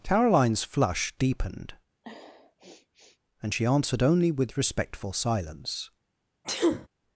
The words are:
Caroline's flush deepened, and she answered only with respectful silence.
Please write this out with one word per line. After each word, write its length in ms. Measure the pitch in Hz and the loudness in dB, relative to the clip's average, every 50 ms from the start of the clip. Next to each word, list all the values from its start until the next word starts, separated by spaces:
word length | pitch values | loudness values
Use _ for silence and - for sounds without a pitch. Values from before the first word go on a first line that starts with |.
| - | -2
Caroline's 600 | - 185 214 247 240 196 151 127 117 110 - - | 0 2 2 4 4 6 4 4 4 2 0 0
flush 480 | - - 143 127 92 87 - - - _ _ | -2 0 0 0 0 0 -4 -4 -6 _ _
deepened, 560 | 131 131 123 - - 95 - - - - - _ _ _ _ _ _ 226 - - - - - - _ _ _ _ - - - - _ _ _ _ - - _ _ _ _ _ _ | 0 0 0 -2 -4 -6 -6 -10 -14 -14 -16 _ _ _ _ _ _ -20 -20 -18 -20 -20 -20 -20 _ _ _ _ -20 -20 -20 -20 _ _ _ _ -20 -20 _ _ _ _ _ _
and 140 | - 107 | -8 -6
she 120 | 98 - 113 | -2 0 0
answered 380 | 117 135 143 135 - - 113 | 2 2 2 2 2 2 2
only 280 | 123 139 170 180 175 170 | 2 4 4 4 2 2
with 260 | 156 131 135 113 - | 2 0 -2 -2 0
respectful 560 | 139 131 - - - - - - - - 98 | 0 0 0 0 -2 -4 -4 -8 -10 -10 -4
silence. 800 | - - - 120 113 107 87 78 78 71 - - - - - - _ _ _ _ _ _ _ _ _ _ _ - - - - - - - - _ _ _ _ _ _ | -4 -2 0 0 0 -2 -2 -6 -12 -12 -10 -10 -10 -10 -12 -14 _ _ _ _ _ _ _ _ _ _ _ -8 -4 0 0 0 0 -2 -10 _ _ _ _ _ _